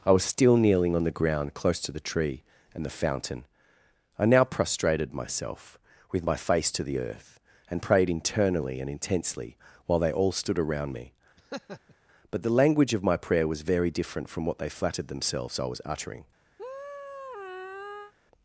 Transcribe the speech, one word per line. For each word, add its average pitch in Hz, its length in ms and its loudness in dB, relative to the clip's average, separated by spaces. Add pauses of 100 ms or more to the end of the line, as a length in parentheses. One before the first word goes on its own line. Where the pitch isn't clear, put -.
I 98 80 6
was 95 120 8
still 123 340 6
kneeling 92 380 4
on 85 80 2
the 82 80 2
ground, 78 420 0
close - 280 0
to - 100 -8
the 73 80 -8
tree 76 440 -4 (300)
and 80 100 -8
the 69 160 -8
fountain. 67 460 -4 (720)
I 101 80 2
now 127 180 8
prostrated 80 720 0
myself, - 640 -8 (340)
with 85 140 -2
my 82 100 2
face 85 360 0
to - 120 -6
the 69 140 -4
earth, 58 420 -8 (300)
and 87 140 -4
prayed 95 260 4
internally 82 680 0
and 67 100 -6
intensely, 71 680 -4 (280)
while 85 140 2
they 82 120 2
all 95 200 0
stood - 260 -2
around 73 340 -2
me; 62 220 -12 (1160)
but 95 140 -4
the 117 100 2
language 143 400 6
of 95 100 0
my 90 140 4
prayer 82 300 2
was 78 160 -2
very 87 280 2
different - 380 -4
from - 160 -6
what 78 140 -2
they 78 100 -6
flattered 82 400 -4
themselves 65 500 -6
I 71 60 -4
was 62 220 -6
uttering. - 400 -8 (2250)